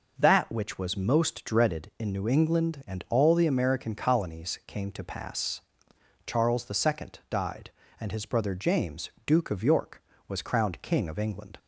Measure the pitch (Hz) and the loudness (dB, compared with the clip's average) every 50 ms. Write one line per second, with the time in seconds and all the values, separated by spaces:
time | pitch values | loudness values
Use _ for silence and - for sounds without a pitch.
0 | _ _ _ - 139 156 185 185 - - - 113 101 - - - 92 87 - 98 | _ _ _ 2 4 4 6 4 2 0 -2 -4 -4 -4 -4 -4 -4 -4 -2 -2
1 | 92 107 135 160 160 - - - _ - 113 113 117 104 87 80 78 - _ _ | 0 2 4 2 2 0 -4 -8 _ 0 4 4 4 4 2 -2 -8 -10 _ _
2 | 113 104 95 98 98 110 131 151 160 156 165 165 165 165 160 143 - - 95 90 | -4 -4 -2 -2 0 2 4 4 4 4 2 0 0 0 -4 -6 -8 -8 -8 -8
3 | - _ 117 123 147 160 170 170 170 160 135 127 127 131 131 123 - 117 104 - | -4 _ 2 4 6 6 6 4 4 2 2 2 2 2 0 0 -2 -6 -6 -2
4 | - 127 127 117 95 82 80 82 85 - - - _ - - 107 98 98 - - | 0 2 2 2 0 -2 -8 -8 -8 -10 -10 -10 _ -8 -6 -4 -4 -4 -6 -8
5 | 87 - - - - - - - - - - - _ _ _ _ _ _ _ _ | -10 -8 -8 -8 -10 -8 -8 -6 -6 -6 -8 -10 _ _ _ _ _ _ _ _
6 | _ _ _ _ _ - - 120 113 120 120 123 - - 104 - - 156 147 - | _ _ _ _ _ -2 2 2 4 4 2 0 -2 -4 -4 0 0 0 0 -2
7 | - - - - _ _ - 101 92 87 90 - - - _ _ _ _ _ _ | -10 -12 -14 -20 _ _ -2 -2 -2 -2 -6 -8 -14 -18 _ _ _ _ _ _
8 | 113 101 98 107 104 _ - 117 107 104 95 95 - 165 196 175 101 80 73 - | -6 -4 -4 -4 -4 _ 0 0 0 0 -4 -2 0 0 0 0 -2 -4 -6 -10
9 | - - _ _ _ - 151 170 160 - 107 92 104 131 160 131 - _ - - | -12 -14 _ _ _ 2 2 2 2 0 -4 0 2 2 2 2 0 _ -20 -20
10 | _ _ _ _ _ - 101 - - - - 117 110 98 90 - - - 175 139 | _ _ _ _ _ -6 -6 -6 -4 0 0 2 2 0 -2 -6 -4 -2 0 0
11 | 95 78 78 98 107 110 98 92 - - - - _ | 0 -2 -2 -2 -2 -2 -4 -6 -10 -14 -18 -20 _